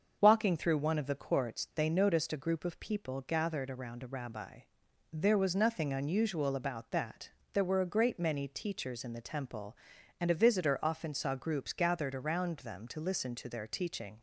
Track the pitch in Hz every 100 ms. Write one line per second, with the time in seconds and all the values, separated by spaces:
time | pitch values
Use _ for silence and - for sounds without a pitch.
0 | _ _ 208 220 208 170 175 151 151 156
1 | 135 139 - 151 120 - - - 156 170
2 | 202 165 - 147 165 165 175 - - 208
3 | - 135 - 160 160 156 131 127 123 120
4 | 123 131 120 113 98 107 - _ _ _
5 | _ 156 196 208 190 185 220 226 147 135
6 | 143 190 220 165 143 135 131 120 - 170
7 | 113 - - _ _ 202 185 190 180 214
8 | 240 - 170 143 139 - 208 196 131 120
9 | 123 117 - 151 135 113 101 - - -
10 | - _ 175 160 233 196 160 139 156 160
11 | 156 147 143 131 160 147 - - 170 175
12 | 139 131 143 170 180 160 120 95 113 156
13 | 165 185 127 120 123 120 110 - 113 -
14 | 104 110